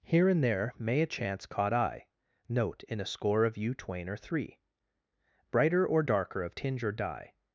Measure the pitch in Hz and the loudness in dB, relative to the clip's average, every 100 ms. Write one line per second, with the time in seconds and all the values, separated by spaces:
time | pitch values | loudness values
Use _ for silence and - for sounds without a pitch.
0 | - 165 185 180 127 98 104 - 113 135 | 2 4 4 4 2 2 -2 -4 -2 0
1 | 160 - 101 95 - - 101 120 104 57 | -2 -2 -4 -6 -8 -2 0 2 0 -4
2 | - _ _ _ - 120 101 - - 110 | -18 _ _ _ -4 -2 -2 -4 -8 -6
3 | 95 - 104 107 113 110 110 135 - 90 | -6 -2 0 2 2 0 -6 -6 -8 -8
4 | 87 104 - 160 101 - _ _ _ _ | -6 -10 -6 -6 -6 -12 _ _ _ _
5 | _ _ _ _ _ 117 151 180 185 160 | _ _ _ _ _ 4 4 4 4 2
6 | 143 104 92 98 85 - 135 131 113 107 | 4 2 2 -4 -6 -4 -4 -2 -2 -2
7 | 98 62 50 _ _ | -6 -6 -14 _ _